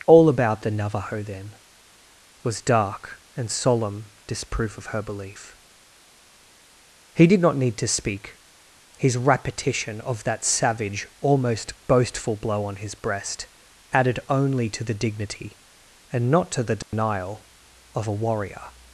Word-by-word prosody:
All 160 0 +12
about 120 -6 +2
the 115 - -1
Navajo 105 +1 -4
then 105 +1 -12 0.9
was - - -3
dark - - 0 0.2
and 120 -5 -5
solemn 110 -4 0
disproof 115 0 -5
of - - -13
her 110 - -4
belief. 100 -1 -12 1.6
He 165 - +10
did 200 +1 +6
not 165 -4 +5
need 125 -5 0
to 120 - -2
speak. 105 -2 -2 0.6
His 130 -2 +2
repetition 125 -3 0
of 115 -3 -6
that 110 - -3
savage, 105 -3 +1
almost 130 -6 +1
boastful 125 -3 +2
blow 105 -1 -3
on 100 -1 -6
his 105 0 -9
breast 100 -2 -5 0.4
added 130 -1 +3
only 135 -4 +1
to 115 - -6
the 115 - -3
dignity, 105 -1 -6 0.5
and 125 0 0
not 175 +4 +3
to 130 - 0
the 115 -1 -1
denial, 105 -1 -4 0.5
of 110 - -3
a 110 - -2
warrior. 105 -3 -4
110 Hz, 135 wpm, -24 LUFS, 105-125 Hz, 1.6 s, All